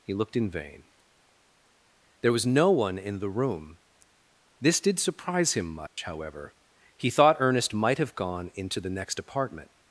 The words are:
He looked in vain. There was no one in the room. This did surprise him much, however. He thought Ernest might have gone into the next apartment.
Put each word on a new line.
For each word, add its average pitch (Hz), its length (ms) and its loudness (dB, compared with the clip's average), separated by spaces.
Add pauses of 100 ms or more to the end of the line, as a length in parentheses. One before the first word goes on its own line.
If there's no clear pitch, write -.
He 98 100 -6
looked 104 220 -2
in 113 140 2
vain. 73 360 -10 (1400)
There 120 100 4
was 117 140 0
no 139 260 4
one 104 260 2
in 98 220 -6
the 101 100 -4
room. 92 500 -4 (800)
This 151 200 2
did 196 200 2
surprise 180 540 0
him 85 200 -2
much, 78 300 -12
however. 78 500 -10 (420)
He - 140 -2
thought 151 300 8
Ernest 127 340 2
might 110 240 2
have 156 160 -2
gone 90 400 -6
into 95 260 -6
the 92 100 -6
next 95 280 -6
apartment. 113 540 -6 (180)